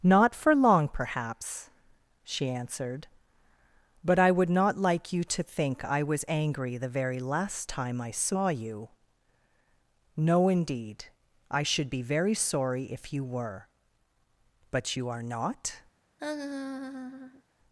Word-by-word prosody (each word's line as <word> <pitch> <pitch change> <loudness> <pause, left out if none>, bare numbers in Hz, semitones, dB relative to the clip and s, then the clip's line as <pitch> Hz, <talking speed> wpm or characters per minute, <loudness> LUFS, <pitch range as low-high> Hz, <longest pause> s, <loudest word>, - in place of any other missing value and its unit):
"Not 195 +6 +8
for 310 -1 +5
long, 215 - +7
perhaps," 125 -4 -6 0.5
she 140 - -3
answered; 125 +3 -6 1.0
"but 180 0 +4
I 185 0 +8
would 185 -1 +3
not 190 +3 +4
like 180 -3 0
you 175 -1 +1
to 175 - -1
think 140 -6 -3
I 140 +1 +1
was 150 0 -1
angry 145 -5 -2
the 130 +1 -5
very 130 0 -2
last 150 +10 -3
time 125 -2 -4
I 120 - -7
saw 190 - +1
you." 110 - -5 1.3
"No, 170 +4 +5
indeed. 140 - -2 0.5
I 140 - +1
should 145 -2 +1
be 130 - -3
very 155 - +1
sorry 135 -10 0
if - - -12
you 140 -1 -3
were. 120 -6 -7 1.0
But - - -1
you 130 -1 -4
are 120 -1 -7
not?" 120 - -5
145 Hz, 130 wpm, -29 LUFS, 125-180 Hz, 1.3 s, Not